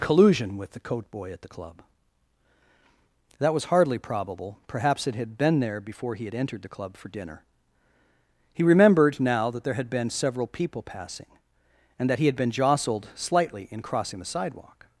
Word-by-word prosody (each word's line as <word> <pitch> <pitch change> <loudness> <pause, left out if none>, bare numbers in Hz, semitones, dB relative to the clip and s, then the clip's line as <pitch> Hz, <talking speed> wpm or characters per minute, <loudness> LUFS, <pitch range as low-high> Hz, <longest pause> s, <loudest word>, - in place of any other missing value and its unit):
Collusion 160 - +5
with 100 -1 -11
the 120 - -15
coat 120 -1 -7
boy 100 -3 -10
at - - -16
the - - -16
club? - - -16 1.6
That 155 +3 +2
was 155 - -2
hardly 175 -9 +3
probable. 100 -1 -8
Perhaps 145 -1 -1
it 140 - -2
had 110 -1 -8
been 155 +3 +3
there 110 -5 -3
before 110 +3 -9
he 115 - -9
had 105 - -10
entered 120 -4 -5
the 95 - -14
club 95 0 -12
for - - -16
dinner 95 -7 -13 1.1
he 170 - -1
remembered, 170 -4 +7
now, 120 -3 +1
that 120 0 -9
there 135 -3 -3
had 130 -3 -5
been 120 -2 -2
several 125 -1 -2
people 130 -4 -6
passing, - - -13 0.7
and 125 +1 -1
that 130 - 0
he 155 - +2
had 145 -3 +3
been 130 -3 -1
jostled 130 -4 +1
slightly 160 - -1
in 110 +1 -10
crossing - - -5
the - - -15
sidewalk. - - -8
120 Hz, 185 wpm, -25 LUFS, 105-145 Hz, 1.6 s, remembered